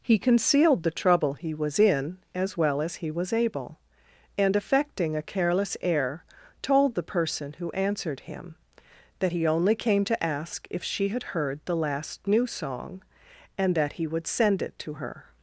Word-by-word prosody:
He 225 -3 +5
concealed 255 - +5
the 165 - +1
trouble 175 -4 +3
he 160 +2 -6
was 150 +1 -2
in 180 -5 +4 0.2
as 185 +1 -3
well 150 -3 +2
as 160 +2 -3
he 160 -1 -5
was 175 +3 -3
able, 230 -1 -1 0.6
and 195 0 +3
affecting 205 - +1
a 155 - -1
careless 180 +3 0
air, 150 -4 0 0.4
told 275 -2 +4
the 175 - -1
person 160 -4 -2
who 175 - -5
answered 195 -7 -2
him, - - -12 0.6
that 185 -2 0
he 165 -2 0
only 170 +7 +3
came 205 -3 +2
to 230 -2 -1
ask 155 0 -4
if 175 - -5
she 200 0 -1
had 245 +4 -3
heard 150 -4 -3
the 175 -2 -1
last 150 +3 -4
new 225 +5 +4
song, 185 - -7 0.5
and 190 -2 +2
that 150 -2 +1
he 165 - -3
would 165 +1 -4
send 210 -5 +2
it - - -7
to 150 - -7
her. 135 -5 -9
175 Hz, 180 wpm, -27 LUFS, 155-205 Hz, 0.6 s, He